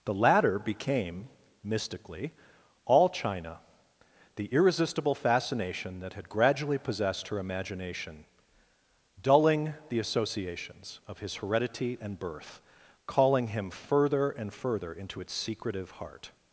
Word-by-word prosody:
The - - -1
latter 100 - +6
became, 105 -2 -3 0.3
mystically, 110 +1 -5 0.5
all 180 - +8
China, 90 - -5 0.8
the 105 - -5
irresistible 160 - +3
fascination 110 -7 -1
that 95 0 -10
had - - -14
gradually 140 +6 +3
possessed 95 -7 -3
her 105 - -4
imagination, 95 -4 -7 1.0
dulling 155 +2 +5 0.2
the 120 - -1
associations 105 -5 -4
of - - -13
his - - -6
heredity 120 +3 -2
and 100 -3 -8
birth, - - -10 0.4
calling 135 -3 +4
him 105 -3 -5
further 145 +7 +2
and 105 -6 -8
further 105 -10 -4
into 95 +1 -10
its 90 - -10
secretive 110 -4 -5
heart. - - -14
110 Hz, 115 wpm, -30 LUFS, 95-135 Hz, 1.0 s, all